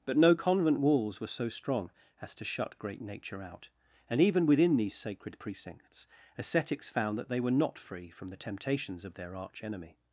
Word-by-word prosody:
But 130 - -1
no 165 +2 +10
convent 170 -4 +3
walls 135 -9 +3
were 110 - -5
so 120 +1 -4
strong 115 -5 -3 0.3
as - - -10
to - - -11
shut - - -4
great 100 -2 -8
nature 100 -1 -10
out; 90 -2 -15 0.4
and 120 - +1
even 180 -3 +6
within 155 +4 +7
these 105 -4 -1
sacred - - -8
precincts - - -12 0.3
ascetics - - -1
found 105 +1 -1
that 120 - -7
they 125 0 -1
were 125 0 0
not 145 +5 +2
free 90 -2 -12
from 95 +2 -13
the 95 - -12
temptations 100 -4 -4
of 95 -3 -12
their 90 0 -10
arch 95 +3 -11
enemy. 90 - -9
110 Hz, 195 wpm, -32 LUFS, 95-140 Hz, 0.4 s, no